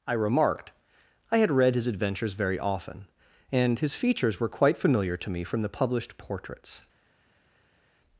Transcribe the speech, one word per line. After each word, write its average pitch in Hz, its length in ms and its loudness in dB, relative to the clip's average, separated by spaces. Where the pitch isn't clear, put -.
I 123 60 -2
remarked 113 580 0
I 226 80 2
had 214 140 2
read 131 240 4
his 120 100 0
adventures 101 480 -2
very 95 240 0
often, 98 480 -4
and 123 260 2
his 143 200 -2
features 135 420 0
were 113 100 -2
quite - 300 2
familiar 101 380 2
to - 140 -8
me 87 140 -4
from 113 180 -2
the 104 60 -2
published 123 500 -4
portraits. - 640 -12